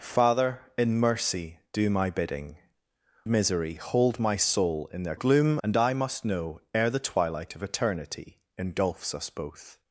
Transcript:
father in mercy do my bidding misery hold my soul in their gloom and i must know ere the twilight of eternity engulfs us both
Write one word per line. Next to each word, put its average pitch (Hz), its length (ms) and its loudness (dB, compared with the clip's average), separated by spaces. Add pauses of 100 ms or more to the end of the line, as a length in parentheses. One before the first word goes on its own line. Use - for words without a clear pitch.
father 123 580 2 (180)
in 113 220 2
mercy 101 600 0 (120)
do 107 180 2
my 95 200 2
bidding 73 480 -4 (720)
misery 92 460 0
hold 123 440 2
my 107 200 0
soul 82 560 0
in 90 80 -6
their 82 140 -4
gloom 147 480 4
and 107 120 0
i 120 200 4
must 135 280 -4
know 85 380 -4 (140)
ere 113 160 2
the 131 80 -2
twilight 82 560 -2
of 82 80 -8
eternity - 800 -4 (160)
engulfs 92 560 -2
us - 160 -10
both - 480 -12 (120)